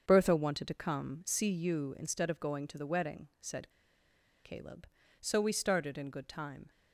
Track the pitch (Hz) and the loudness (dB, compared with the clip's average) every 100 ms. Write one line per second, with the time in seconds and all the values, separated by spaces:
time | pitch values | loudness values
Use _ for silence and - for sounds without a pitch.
0 | - 190 185 165 147 143 - 160 - 143 | 10 8 8 4 4 -2 -6 -6 -2 -2
1 | 135 147 - - 214 175 175 160 139 - | -4 -8 -4 0 0 0 0 0 -2 -6
2 | 156 - 170 160 151 143 143 147 143 175 | -6 -2 -2 0 -2 -2 -6 -6 0 0
3 | 156 - 147 _ - 131 - _ _ _ | 0 -6 -16 _ -8 -8 -10 _ _ _
4 | _ _ _ _ - - - 175 - _ | _ _ _ _ -14 -12 -12 -16 -20 _
5 | _ _ - 214 214 208 - 185 147 139 | _ _ 0 2 2 0 2 2 0 -6
6 | 139 139 - - 147 131 - _ _ | -8 -8 -10 -8 -8 -10 -18 _ _